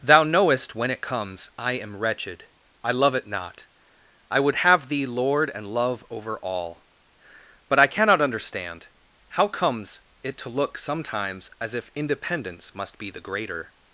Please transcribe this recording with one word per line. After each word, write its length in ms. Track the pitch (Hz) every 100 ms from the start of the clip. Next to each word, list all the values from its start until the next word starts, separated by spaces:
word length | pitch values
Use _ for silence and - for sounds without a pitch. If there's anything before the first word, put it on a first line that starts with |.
Thou 200 | 131 156
knowest, 500 | 156 170 185 131 -
when 160 | 113 123
it 120 | 123
comes 500 | - 123 98 92 - -
I 140 | 120
am 220 | 127 104
wretched. 500 | 98 113 110 101 87 - _ _ _
I 80 | 117
love 240 | 123 139 127
it 120 | 104
not. 400 | 101 90 - - _ _ _ _ _ _
I 80 | 135
would 160 | 139 139
have 320 | 180 180 131
thee 180 | 143 135
lord 460 | 120 131 143 151
and 140 | 107 101
love 380 | 117 123 123 -
over 300 | 113 107 110
all. 460 | 92 92 85 85 _ _ _ _ - - - _ _
But 120 | 139
I 80 | 143
cannot 340 | - 214 175
understand: 680 | 143 110 - 104 87 85 - _ _ _ _ -
how 120 | 202
comes 500 | - 175 117 98 - _ _
it 140 | 131 135
to 120 | 127
look 280 | 123 143 -
sometimes 720 | - 160 151 107 98 95 - -
as 140 | 113
if 180 | 120 - 143
independence 800 | 147 143 - 170 98 87 -
must 240 | 98 98 -
be 120 | 101
the 100 | 92
greater? 540 | 92 98 107 85 - _ _